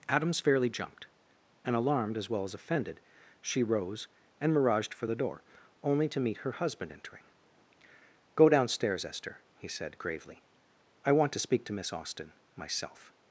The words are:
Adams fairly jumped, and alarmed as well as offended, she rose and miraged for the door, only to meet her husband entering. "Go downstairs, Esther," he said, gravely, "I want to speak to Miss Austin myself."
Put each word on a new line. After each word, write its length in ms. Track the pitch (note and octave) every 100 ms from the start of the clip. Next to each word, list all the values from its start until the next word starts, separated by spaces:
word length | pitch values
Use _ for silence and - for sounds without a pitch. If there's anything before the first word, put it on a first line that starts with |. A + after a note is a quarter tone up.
| -
Adams 300 | C#3+ E3 E3
fairly 300 | D3+ C3+ B2
jumped, 380 | G#2+ F2+ - - _ _ _ _ _
and 120 | -
alarmed 420 | A#2 B2+ C#3+ G#2+ A2
as 120 | G2
well 140 | A2
as 100 | G2
offended, 460 | G2+ - E3 F#2+ D#2+ _ - - _
she 220 | - C3+
rose 440 | A2+ G#2+ F2+ A2 - _ _ _
and 140 | D3+
miraged 400 | D#3 B2+ G#2+ G#2+
for 140 | - A2+
the 100 | A#2
door, 260 | B2+ C2+ _ - - _
only 240 | C#3+ C#3+ D3+
to 120 | C#3+
meet 180 | B2 G#2
her 140 | C3+
husband 420 | - E3 - E2
entering. 320 | D#2 - - - _ _ _ _ _ - - - _ _
"Go 140 | - D#3
downstairs, 560 | D3 B2 - G#2+ F#2
Esther," 360 | D#2 - - - _ _
he 120 | -
said, 300 | - D2+ -
gravely, 440 | F2 D#2+ - - _ _ _ _ _ _
"I 80 | -
want 200 | D3 C#3+
to 60 | -
speak 260 | - A#2+
to 80 | -
Miss 220 | G2+ F2+
Austin 400 | F2 E2 - D#2 _ _
myself." 600 | - E2 - - - - _ _